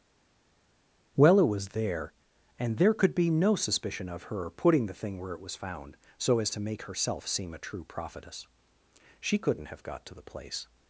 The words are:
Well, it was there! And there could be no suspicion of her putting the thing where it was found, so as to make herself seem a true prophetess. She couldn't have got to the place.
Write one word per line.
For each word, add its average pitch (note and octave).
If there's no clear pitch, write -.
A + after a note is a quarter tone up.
Well, E3+
it D#3
was G2+
there! F2+
And A#2
there F#3
could G3
be E3+
no F3+
suspicion -
of F2
her F#2
putting D#3+
the F#2+
thing G2
where F#2
it -
was -
found, D#2
so A#2
as G#2+
to G#2+
make G#2+
herself F#2+
seem F2
a D#2
true -
prophetess. -
She -
couldn't A2
have -
got D2
to -
the -
place. -